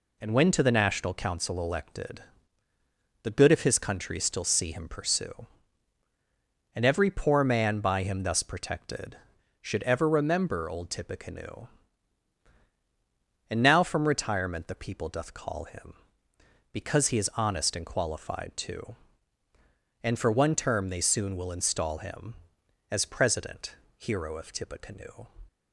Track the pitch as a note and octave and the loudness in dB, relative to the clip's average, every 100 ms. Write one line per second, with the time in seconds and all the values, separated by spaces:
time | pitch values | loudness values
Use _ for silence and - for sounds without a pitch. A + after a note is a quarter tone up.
0 | _ _ G#2+ A#2 F3+ F3+ C3 A#2 G2+ - | _ _ 0 4 6 6 6 6 4 2
1 | F2+ F2 G2+ F2 - F2+ E2+ E2 - - | -4 -4 -4 -4 -4 -4 -2 -4 -6 -10
2 | - - - _ _ _ _ _ _ _ | -10 -10 -16 _ _ _ _ _ _ _
3 | _ _ A2 G#2 C#3+ E3 C#3 - - F#2+ | _ _ -4 8 8 8 4 2 0 -4
4 | - D#2+ - - E2+ - E2 E2 D#2+ - | -4 -4 -4 -2 0 0 -2 -8 -10 -6
5 | - - - - A2+ _ _ _ _ _ | -2 -2 -4 -12 -18 _ _ _ _ _
6 | _ _ _ _ _ _ _ - A#2+ D3 | _ _ _ _ _ _ _ 2 2 4
7 | G3 - D3+ C#3+ C3+ A#2 A2 G#2+ G2 F#2+ | 2 2 2 4 4 4 2 2 0 0
8 | F#2+ F#2+ F#2+ F2 - - - - - - | 0 -2 0 -2 -4 -10 -6 -8 -8 -10
9 | - - _ _ _ _ - G#2+ B2 B2+ | -10 -16 _ _ _ _ -4 -2 2 2
10 | D#3 D#3 D3 F3 F#3 F2 D#2+ E2+ F2+ - | 4 2 2 0 0 -2 -4 -8 -8 -10
11 | - - - E2+ E2 - A#2 - _ _ | -8 -10 -10 -12 -12 -14 -18 -20 _ _
12 | _ _ _ _ _ _ _ _ _ _ | _ _ _ _ _ _ _ _ _ _
13 | _ _ _ _ _ A2 C3 D#3+ F3+ D#3+ | _ _ _ _ _ 4 8 8 4 0
14 | D3+ C#3+ - G2+ F#2 E2+ - - - - | 2 0 0 -2 -2 -4 -8 -10 -10 -8
15 | D#2+ E2 - - - D#2 D2+ - E2 - | -6 -6 -8 -10 -8 -8 -8 -14 -18 -20
16 | _ _ _ _ _ _ _ G#2+ - D3+ | _ _ _ _ _ _ _ -10 2 2
17 | - A#2 G2+ - G#2+ F2+ - F2 D#2+ - | 4 0 0 0 0 0 -2 -4 -6 -4
18 | E2 D#2 - - - - - E2+ - A#2+ | -4 -6 -8 -8 -8 -10 -10 -10 -12 -18
19 | _ _ _ _ _ _ _ _ _ _ | _ _ _ _ _ _ _ _ _ _
20 | A#2 A#2+ A#2 A2 D3+ D#3 - G#2+ F#2+ F2+ | -2 2 2 4 2 2 0 0 -2 -2
21 | - - G2 F#2 F2+ F2 - - D#2+ D#2 | 0 0 -2 -4 -6 -2 -2 -2 -4 -4
22 | F#2 - F#2+ - - _ _ _ _ G#2 | -8 -10 -14 -16 -20 _ _ _ _ -4
23 | - - B2+ - - - - - _ _ | -4 2 2 2 -4 -14 -16 -16 _ _
24 | - G2+ D#2 D#2 - - - - - - | -4 -4 -4 -8 -10 -12 -10 -12 -14 -14
25 | - - A2+ - - _ _ | -16 -18 -20 -20 -20 _ _